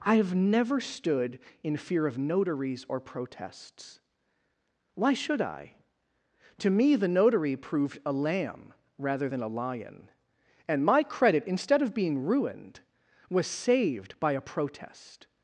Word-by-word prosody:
I 210 +2 +5
have 210 -5 +3
never 225 +9 +3
stood 145 - -2 0.2
in 150 -2 -2
fear 160 0 -1
of 135 -4 -6
notaries 140 -4 -1
or 130 - -3
protests. 125 -1 -13 1.0
Why 260 +9 +3
should 295 +4 -1
I? - - -7 0.9
To 200 - +2
me 245 +10 +6
the 200 -7 +1
notary 180 - +4
proved 145 0 -3
a 145 - -1
lamb 155 +7 -3 0.2
rather 140 0 -2
than 130 -2 -5
a 110 - -4
lion, 120 0 -7 0.6
and 150 -2 +1
my 295 +3 +6
credit, 230 - +3
instead 195 +11 +2
of 245 -8 0
being 175 -10 0
ruined, 220 - -2 0.5
was 180 -2 +1
saved 245 - 0
by 155 -2 +2
a 135 - -3
protest. 145 -3 -8
160 Hz, 140 wpm, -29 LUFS, 135-220 Hz, 1.0 s, me